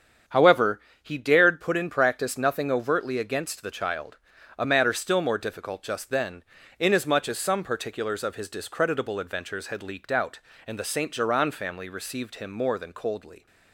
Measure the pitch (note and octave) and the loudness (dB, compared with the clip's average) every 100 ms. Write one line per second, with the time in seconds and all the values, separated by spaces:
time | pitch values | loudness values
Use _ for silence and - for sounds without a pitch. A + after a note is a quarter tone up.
0 | _ _ _ C3 E3+ C#3+ A2 G#2 _ _ | _ _ _ 8 8 8 4 0 _ _
1 | - D3 A#2+ D3+ F3 E3 - E3+ E3+ - | -10 -6 4 8 8 4 -4 -2 -2 2
2 | B2+ B2 B2+ - C3 C#3+ C#3+ B2+ A#2 D#3+ | 2 2 -6 0 0 0 0 0 2 0
3 | B2+ B2+ G#2+ C3+ - - G2+ - F2+ E2 | 0 -4 -2 -4 -4 -8 -10 -4 -4 -4
4 | D2 - _ - - - C3 C#3 B2 A2+ | -8 -16 _ -20 -20 -4 2 4 4 0
5 | - F#3 D3+ G#2+ A2 - G#2 F#2+ - G2+ | 0 0 2 -2 -4 -8 -10 -10 -6 -8
6 | - C3+ G#2+ F2 _ - - _ E3+ G3 | -2 -2 -2 -8 _ -20 -20 _ 2 2
7 | C#3+ C#3+ - A#2 - G3 D#3+ A#2 A#2+ A2+ | 4 2 2 -4 0 -2 -2 -4 -4 -4
8 | G#2+ G#2 A2 G#2 G2+ G2+ - - E3 C#3 | -4 -2 -4 -6 -10 -10 -10 -2 0 0
9 | A2+ G2+ F2+ F#2 F2+ G2 - G#2+ G2 G2 | -2 -4 -4 -8 -8 -10 -8 -8 -8 -12
10 | - C3 F#2+ - _ - - A2 G2 D3 | -2 0 0 -8 _ -18 -12 -8 -4 -4
11 | D3+ - A2+ B2 D3+ - F#2 F2+ F#2 F#2 | -4 -2 2 2 2 -2 -8 -8 -10 -10
12 | - B2+ A#2+ - G2+ G2+ B2+ G#2 E2+ - | -10 -8 -10 -10 -10 -2 -2 -2 -6 -6
13 | A#2 G#2 - F2+ _ _ _ | -6 -6 -12 -20 _ _ _